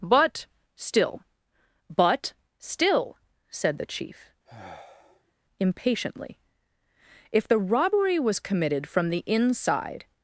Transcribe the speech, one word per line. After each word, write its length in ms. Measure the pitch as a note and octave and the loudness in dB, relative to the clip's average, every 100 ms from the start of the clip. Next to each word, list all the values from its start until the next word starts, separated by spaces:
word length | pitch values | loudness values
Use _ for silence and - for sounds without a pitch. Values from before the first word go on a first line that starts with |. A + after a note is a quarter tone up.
"But, 460 | E3+ B3+ D#4+ - - _ _ | 6 6 6 -2 -16 _ _
still... 460 | _ - A3 E3 - _ _ _ _ _ _ _ | _ 0 2 2 -2 _ _ _ _ _ _ _
but, 380 | E3 F3 C4 - _ _ _ | 2 4 2 -4 _ _ _
still," 600 | - - F4+ C4+ - - _ _ _ | -16 -2 2 2 -2 -12 _ _ _
said 280 | - E3 D3 | -2 -2 -2
the 80 | - | -8
chief, 440 | - - - - _ _ A2+ F#2+ - - - _ _ _ _ _ _ | -10 -12 -14 -20 _ _ -20 -18 -18 -20 -20 _ _ _ _ _ _
impatiently, 800 | F#3 - B3+ A#3 - - - - _ _ _ _ _ _ _ - _ | -2 0 -2 -2 -6 -10 -16 -16 _ _ _ _ _ _ _ -20 _
"if 160 | A3 - | -2 2
the 120 | A3 | 0
robbery 600 | F#3 A#3 F4+ G4+ G4 F4 | 2 0 2 2 2 0
was 200 | A#3+ G3 | 0 -2
committed 500 | - F#3+ D#3 C#3+ C#3+ | -2 -2 0 -2 0
from 220 | F#3 E3+ | 0 0
the 120 | E3+ - | -2 -2
inside..." 800 | A3+ B3 B3 - D3 D#2 D2+ - _ | 0 0 0 0 -2 -4 -12 -16 _